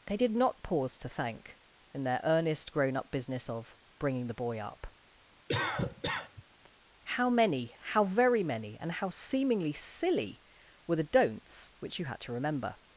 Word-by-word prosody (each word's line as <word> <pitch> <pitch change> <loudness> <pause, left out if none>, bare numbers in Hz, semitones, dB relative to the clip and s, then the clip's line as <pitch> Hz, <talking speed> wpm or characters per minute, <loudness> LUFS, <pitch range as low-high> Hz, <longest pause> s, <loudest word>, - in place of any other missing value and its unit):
They 205 - -2
did 245 -1 +2
not 255 +1 +2
pause 135 -8 -1
to 125 - -7
thank, 115 -2 -7 0.4
in 135 - -5
their 125 0 0
earnest 160 -1 +4
grown 135 -4 +1
up 130 - -5
business 130 -3 0
of 115 0 -9 0.2
"bringing 130 -5 -2
the 115 - -6
boy 120 -1 -4
up," 105 -1 -10 2.2
how 245 0 +1
many, 175 - +2 0.2
how 215 -1 +5
very 235 +2 +4
many, 110 -6 -5
and 165 - -5
how 195 +2 -3
seemingly 225 - +3
silly, 345 - -1 0.4
were 170 - +1
the 160 - 0
"don'ts" 150 - +2
which - - -5
you - - -5
had - - -8
to 120 - -7
remember. 135 +1 -3
150 Hz, 155 wpm, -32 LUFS, 125-210 Hz, 2.2 s, how